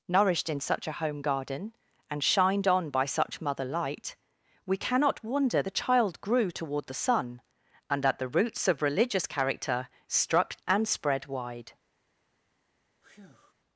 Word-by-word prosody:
Nourished 185 Hz, -2 st, +3 dB
in 150 Hz, -2 st, -2 dB
such 140 Hz, -, -2 dB
a 155 Hz, -, -5 dB
home 150 Hz, -3 st, -3 dB
garden, 140 Hz, +9 st, -3 dB, 0.3 s
and 150 Hz, -1 st, -3 dB
shined 195 Hz, +2 st, +4 dB
on 185 Hz, -3 st, +3 dB
by 130 Hz, -1 st, +1 dB
such 140 Hz, -, -2 dB
mother 140 Hz, -3 st, -2 dB
light, 165 Hz, +6 st, -4 dB, 0.5 s
we 190 Hz, 0 st, 0 dB
cannot 255 Hz, +7 st, +1 dB
wonder 260 Hz, +2 st, +1 dB
the 195 Hz, -, -5 dB
child 235 Hz, -4 st, +2 dB
grew 220 Hz, -2 st, +1 dB
toward 145 Hz, -3 st, -5 dB
the 130 Hz, -, -9 dB
Sun, 130 Hz, -, 0 dB, 0.5 s
and 140 Hz, 0 st, 0 dB
that 135 Hz, -2 st, +2 dB
the 130 Hz, -1 st, -3 dB
roots 220 Hz, -, +1 dB
of 155 Hz, -, +2 dB
religious 185 Hz, -, +2 dB
character 130 Hz, -2 st, -2 dB, 0.2 s
struck -, -, +2 dB
and 200 Hz, +4 st, +3 dB
spread 140 Hz, -9 st, 0 dB
wide. 120 Hz, -4 st, -8 dB
155 Hz, 145 wpm, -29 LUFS, 135-200 Hz, 0.5 s, shined